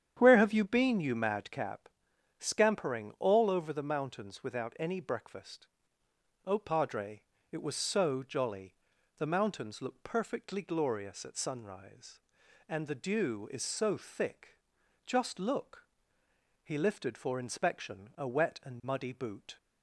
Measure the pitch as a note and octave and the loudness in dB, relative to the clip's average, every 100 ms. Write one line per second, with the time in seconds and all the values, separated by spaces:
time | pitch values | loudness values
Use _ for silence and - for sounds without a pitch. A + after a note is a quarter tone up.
0 | _ - A#3+ A#3+ G#3+ G#3+ G3+ A#3+ C4 A3 | _ 8 10 10 8 4 2 2 4 2
1 | C#3+ A2+ A2 G#2 - C#3+ G2+ G#2+ - _ | 0 0 0 0 -4 -6 -6 -6 -14 _
2 | _ _ _ _ - - G#3+ G3+ D#3 A#2 | _ _ _ _ -6 4 4 4 -2 -4
3 | G#2+ - F#3+ A3 G#3+ F#3 D#3 D3 C#3+ D3 | -6 0 6 6 6 2 -2 -6 -2 -2
4 | C3+ - G2+ - C3 A#2+ A#2 - E3 F#3 | -2 -8 -12 -10 -6 -6 -6 -6 -4 -4
5 | C#3 A#2 - G2 - - - _ _ _ | -4 -6 -6 -16 -16 -20 -20 _ _ _
6 | _ _ _ _ - G#3 - D#3+ C3+ A#2 | _ _ _ _ -4 -4 0 0 0 -2
7 | G2+ G#2+ _ _ _ D#3+ D3 - - G#3 | -6 -10 _ _ _ -8 -6 -4 -2 0
8 | E3+ C3 G2+ C#3 B2+ G2 F#2+ _ _ _ | 0 0 -4 -2 -2 -4 -14 _ _ _
9 | _ _ D3+ F3 G#3+ - G#2+ G#2 C3 - | _ _ -2 2 0 -2 -10 -8 -10 -10
10 | - A#3 G#3+ A#3 - G3 - E3 C#3+ G#2+ | -2 -2 -2 -6 -6 -8 -4 0 0 0
11 | G2 - C3 - - B2+ G#2+ F#2+ G2 G2+ | -6 -10 -10 -6 -6 -6 -10 -16 -18 -20
12 | - - _ _ _ - - D#3+ D3+ C3+ | -20 -20 _ _ _ -20 -6 -4 -4 -4
13 | F#3+ A3 D#3+ G#2+ G#2 B2 - - G#3+ E3+ | -2 0 0 -2 -8 -8 -6 0 0 0
14 | - - E3 - - _ _ _ _ _ | -6 -4 -4 -4 -20 _ _ _ _ _
15 | - B3+ B3 - G3 C#4 - - _ _ | 0 0 0 -4 -2 -2 -4 -20 _ _
16 | _ _ _ _ _ _ - D3 F#3+ - | _ _ _ _ _ _ -6 0 0 0
17 | C3 A2 C3 B2+ B2 - F3+ - - F#2 | -6 -4 -4 -4 -4 0 0 0 -10 -12
18 | G2+ - C3+ C3 D#3+ - C3+ A#2+ B2 C3+ | -14 -8 -2 2 2 0 -14 -10 -4 -4
19 | B2+ - A#2+ G#2 - - _ _ | -4 -6 -8 -8 -16 -20 _ _